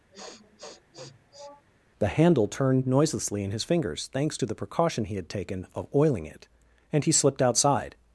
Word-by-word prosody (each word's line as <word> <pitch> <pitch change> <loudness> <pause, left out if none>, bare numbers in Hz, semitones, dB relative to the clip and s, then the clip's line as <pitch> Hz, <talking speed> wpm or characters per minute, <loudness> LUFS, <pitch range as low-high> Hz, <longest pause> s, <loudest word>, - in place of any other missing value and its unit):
The - - +1
handle 160 -8 +4
turned 130 +1 0
noiselessly 130 -6 0
in 100 - -6
his 110 -1 -3
fingers, 170 +5 -2
thanks 145 +3 -3
to 130 - -3
the 110 - -7
precaution 145 - -2
he 105 -1 -8
had 90 -4 -9
taken 95 -2 -8
of - - -8
oiling 140 - +2
it, 75 - -18 0.5
and 150 -2 +2
he 160 - +1
slipped 140 -3 +4
outside. 130 +3 +3
130 Hz, 155 wpm, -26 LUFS, 105-150 Hz, 0.5 s, handle